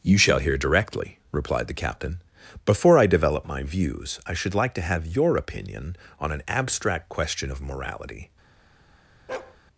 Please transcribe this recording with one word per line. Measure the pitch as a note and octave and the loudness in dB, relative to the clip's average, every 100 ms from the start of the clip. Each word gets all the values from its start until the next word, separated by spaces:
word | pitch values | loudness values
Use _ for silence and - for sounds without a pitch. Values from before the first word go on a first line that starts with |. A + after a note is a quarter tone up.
"You | E2 G2 | 6 6
shall | - C2+ | 6 4
hear | C2 C#2 | 2 0
directly," | C2+ E2+ - - - - _ | 2 2 2 -8 -10 -14 _
replied | C#2 C2+ A#1+ A#1 | -6 -2 -4 -4
the | - | -6
captain. | A#1 - - F2 _ _ - - | -6 -6 -8 -8 _ _ -20 -4
"Before | - G#2+ F3 E3 | 0 6 8 8
I | |
develop | G#2+ F2+ D2 D2 | 8 4 4 0
my | - C#2 | -4 -6
views, | C#2 F2+ D#2 - - - | -4 -2 -2 -4 -10 -12
I | - | -8
should | F2+ G2 | -4 -2
like | G2+ B2 | 0 -2
to | G2 E2+ | -4 -2
have | F2 D#2+ G2+ | -2 -2 0
your | E3 A2+ | 2 2
opinion | - - G1+ G1+ C#2+ F#2 - - | -2 -10 -10 -10 -10 -12 -18 -8
on | D2+ | -6
an | D2+ - | -6 -4
abstract | A2+ C3 - G#2+ E2 - | -4 -4 -4 -4 -4 -6
question | - D#2 - C2+ | -6 -4 -4 -6
of | C2 | -8
morality. | C2+ C2+ C2 - - G#1+ - _ _ _ _ _ _ _ _ _ - - - _ _ | -8 -8 -8 -10 -14 -16 -18 _ _ _ _ _ _ _ _ _ -14 -12 -12 _ _